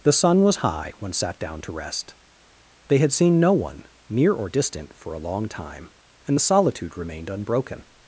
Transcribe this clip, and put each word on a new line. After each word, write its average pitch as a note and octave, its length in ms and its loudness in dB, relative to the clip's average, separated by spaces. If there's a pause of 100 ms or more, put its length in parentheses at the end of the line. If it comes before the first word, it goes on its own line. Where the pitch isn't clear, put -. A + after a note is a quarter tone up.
The D3 80 6
sun F3 300 4
was G3 160 4
high D#2 400 -4
when F#2+ 160 -8
sat F2 240 -4
down D#2+ 240 -8
to - 100 -10
rest. D#2 440 -10 (720)
They C#3 100 4
had C#3+ 160 4
seen F3 260 4
no E3+ 140 6
one, D#2 340 -2 (220)
near C#3 240 2
or G2 160 -4
distant, D#2 460 -4
for - 180 -12
a D#2+ 60 -8
long F#2 280 -4
time; D2+ 460 -14 (340)
and C#3+ 80 2
the C#3+ 60 4
solitude D#3+ 580 0
remained E2 320 -10
unbroken. G#2 560 -4 (240)